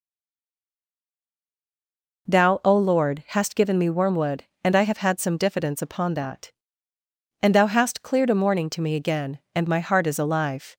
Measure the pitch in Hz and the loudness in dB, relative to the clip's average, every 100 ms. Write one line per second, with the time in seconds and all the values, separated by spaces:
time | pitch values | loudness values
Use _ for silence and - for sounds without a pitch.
0 | _ _ _ _ _ _ _ _ _ _ | _ _ _ _ _ _ _ _ _ _
1 | _ _ _ _ _ _ _ _ _ _ | _ _ _ _ _ _ _ _ _ _
2 | _ _ - 180 180 190 196 202 190 170 | _ _ 0 4 4 4 4 4 4 2
3 | 147 143 - 208 208 - 202 185 170 165 | 2 -2 -4 -4 -2 0 0 2 0 0
4 | 190 175 147 139 _ _ - 190 208 214 | 0 0 -2 -4 _ _ 0 2 0 0
5 | 190 185 185 170 196 185 160 143 160 - | -2 -2 -2 0 -2 -2 -4 -6 -8 -4
6 | 175 156 135 131 - _ _ _ _ _ | -4 -4 -6 -12 -20 _ _ _ _ _
7 | _ _ _ _ 202 202 208 233 240 - | _ _ _ _ 2 4 4 2 0 -4
8 | - 262 254 196 196 190 160 - 156 156 | -2 0 2 2 2 0 -4 -4 -2 -2
9 | 156 156 139 143 _ 170 165 165 170 190 | -2 -4 -6 -12 _ -4 -2 -2 0 0
10 | 165 143 147 160 151 131 - | 0 -2 -2 -2 -2 -6 -12